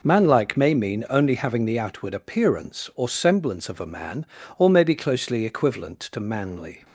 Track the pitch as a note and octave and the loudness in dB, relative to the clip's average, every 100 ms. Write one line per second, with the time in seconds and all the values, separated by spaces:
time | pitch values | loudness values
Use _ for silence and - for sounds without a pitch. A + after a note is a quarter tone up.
0 | D3 F#3+ F3 B2+ G#2 - C#3+ D3 G2+ G#2 | 4 4 6 4 4 2 2 2 0 -4
1 | - C#3 C#3+ B2 C3+ A#2 A2 A#2 A2 - | 0 2 2 0 -2 -2 0 -2 -4 -8
2 | G2 G2 - A3 A3 F2+ - - - - | -8 -8 -6 0 2 0 -6 -14 -14 -6
3 | B2 - E3+ G3 D#3+ F2+ - - E2+ E2 | -6 0 2 2 -2 -6 -10 -10 -10 -8
4 | E2 A2 D#3+ - - - F#3 F3+ D#3+ D3 | -8 -10 -12 -18 -20 2 6 6 4 2
5 | - B2+ - A#2+ A2 - D3 A2 D#2+ D#2 | 0 -2 -2 -2 -2 0 -2 0 -12 -12
6 | - A#2 G#2 A2 F#2+ F2+ E2 - _ | -12 -8 -6 -4 -6 -10 -12 -16 _